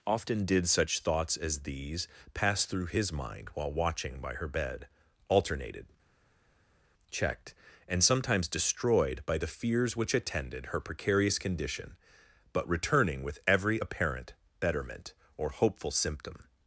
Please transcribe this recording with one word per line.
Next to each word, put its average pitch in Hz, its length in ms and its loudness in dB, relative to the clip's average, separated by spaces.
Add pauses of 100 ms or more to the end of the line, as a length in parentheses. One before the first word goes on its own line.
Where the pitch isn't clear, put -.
Often 107 400 0
did 92 220 4
such - 320 2
thoughts 80 380 0
as 76 220 -2
these 71 480 -6 (260)
pass 101 320 2
through 92 220 -2
his 98 260 0
mind 53 360 -8
while 73 220 -4
watching 76 480 -2
by 65 140 -6
her 82 140 -6
bed; 69 400 -4 (420)
alternated, 65 560 2 (1200)
checked, - 440 -4 (320)
and 90 160 2
sometimes 123 460 2
destroyed, 80 760 2
by 80 100 0
the 82 160 -4
fears 117 460 0
which 113 180 0
attended 65 520 -4
her - 120 -4
precarious 101 580 2
condition, - 600 -4 (560)
but - 160 0
returning 85 560 2
with 73 200 -6
every 98 360 4
apparent 69 560 -2 (260)
betterment 67 540 -2 (240)
or 76 100 -2
hopeful 95 420 0
symptom. - 560 -4 (200)